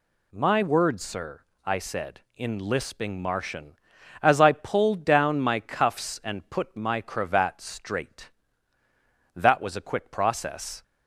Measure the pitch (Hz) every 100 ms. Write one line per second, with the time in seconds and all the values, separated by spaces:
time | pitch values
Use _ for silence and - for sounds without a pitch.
0 | _ _ _ 98 156 214 185 151 170 104
1 | - 95 78 69 _ _ - 95 - 95
2 | 71 - _ - 120 107 98 131 - -
3 | 104 95 92 92 - 82 73 _ _ _
4 | - - 151 143 156 147 - 202 214 196
5 | 156 147 147 147 127 117 - - 127 -
6 | - - 110 101 _ - 175 - 110 117
7 | - - 95 95 90 - - - - 98
8 | - - - _ _ _ _ _ _ _
9 | _ _ _ 90 113 131 101 90 - -
10 | _ - 104 117 80 - - - _ _